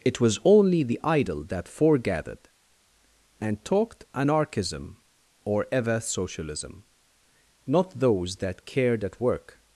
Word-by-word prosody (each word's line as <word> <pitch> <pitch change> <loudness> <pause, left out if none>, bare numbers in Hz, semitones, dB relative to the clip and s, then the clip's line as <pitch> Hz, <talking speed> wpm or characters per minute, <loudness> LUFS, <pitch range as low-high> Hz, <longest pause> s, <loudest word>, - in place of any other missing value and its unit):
It 130 - 0
was 115 -5 +3
only 185 -3 +7
the 120 - -3
idle 140 - 0
that 90 +1 -7
foregathered 150 -5 0 0.9
and 105 0 -5
talked 210 +4 -1
anarchism 125 - -1 0.5
or 105 0 -1
ever 115 -3 0
socialism; 90 -8 -6 0.8
not 180 +7 +1
those 95 -8 +1
that 95 -2 -7
cared 120 -5 0
at 95 - -7
work. - - -3
115 Hz, 115 wpm, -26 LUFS, 95-150 Hz, 0.9 s, only